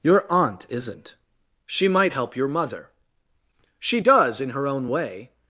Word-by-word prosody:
"Your 185 +5 +4
aunt 155 - 0
isn't. 120 -3 -10 0.5
She 190 - +4
might 190 -2 +2
help 120 -3 -5
your 135 +2 -2
mother." 170 - -6 0.9
"She 240 - +3
does 260 - +4
in 135 -1 -6
her 140 +1 -5
own 135 -3 -5
way." - - -6
140 Hz, 155 wpm, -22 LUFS, 130-190 Hz, 0.9 s, Your